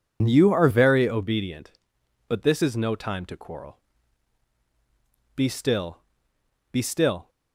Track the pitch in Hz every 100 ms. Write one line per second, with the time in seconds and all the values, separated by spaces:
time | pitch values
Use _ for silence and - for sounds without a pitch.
0 | _ _ 113 131 196 170 160 107 131 135
1 | 123 113 98 110 95 76 - _ _ _
2 | _ _ _ 110 147 156 151 117 113 110
3 | - 95 90 - - 76 76 _ _ _
4 | _ _ _ _ _ _ _ _ _ _
5 | _ _ _ - 131 - - 110 87 -
6 | _ _ _ _ _ _ _ 120 120 -
7 | 151 90 - _ _